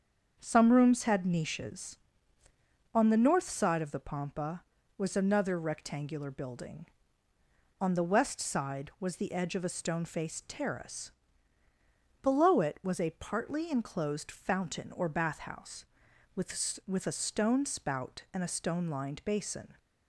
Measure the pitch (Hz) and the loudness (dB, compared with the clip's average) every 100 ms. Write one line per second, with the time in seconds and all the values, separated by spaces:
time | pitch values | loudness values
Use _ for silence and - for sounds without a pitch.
0 | _ _ _ _ - 233 233 247 247 247 | _ _ _ _ 4 6 10 10 8 6
1 | - 202 180 175 156 - 123 98 - - | 2 2 2 0 -2 -6 -8 -10 -14 -16
2 | _ _ _ _ _ _ _ _ _ 226 | _ _ _ _ _ _ _ _ _ 4
3 | 220 220 247 359 - - 190 165 151 143 | 6 6 6 4 0 0 2 2 -2 -6
4 | - 147 143 - 151 175 _ _ _ - | -6 -6 -6 -6 -6 -8 _ _ _ -6
5 | 190 202 196 208 190 180 160 156 - 147 | -2 0 2 2 2 -2 -2 -4 -6 -8
6 | 143 151 143 135 131 123 - 147 165 _ | -6 -6 -8 -8 -10 -10 -12 -14 -18 _
7 | _ _ _ _ _ _ _ _ 190 180 | _ _ _ _ _ _ _ _ 0 0
8 | 170 208 285 - - 170 139 139 143 _ | 4 2 2 -4 -4 -4 -4 -6 -10 _
9 | 185 - 202 180 180 196 175 - - 170 | -6 -4 -4 -2 -2 -2 -4 -4 -4 -4
10 | 170 175 160 - - - 262 131 - - | -4 -4 -6 -8 -14 -8 -6 -6 -10 -14
11 | - _ _ _ _ _ _ _ _ _ | -14 _ _ _ _ _ _ _ _ _
12 | _ _ 269 269 339 320 151 - 185 180 | _ _ 0 4 6 6 2 -2 -4 -2
13 | 165 - - - - 294 339 262 - - | -2 -4 -6 -6 -4 -6 -2 -2 -2 -4
14 | 147 151 - - - 190 170 - - - | -2 -4 -8 -8 -2 -2 -2 -8 -10 -4
15 | 175 151 165 151 - 143 - - - _ | -2 0 -2 -4 -12 -12 -14 -18 -18 _
16 | _ _ _ - 180 - - - - 190 | _ _ _ -6 -4 -4 -4 -6 -4 -2
17 | 170 - - - 214 262 277 - - 135 | -2 -4 -4 0 2 2 0 -4 -4 -4
18 | - - - 185 175 - 180 170 170 139 | -6 -12 -8 -6 -4 -4 -2 -2 -2 -4
19 | 139 143 - 208 - - - - _ _ | -6 -6 -4 -4 -4 -12 -14 -20 _ _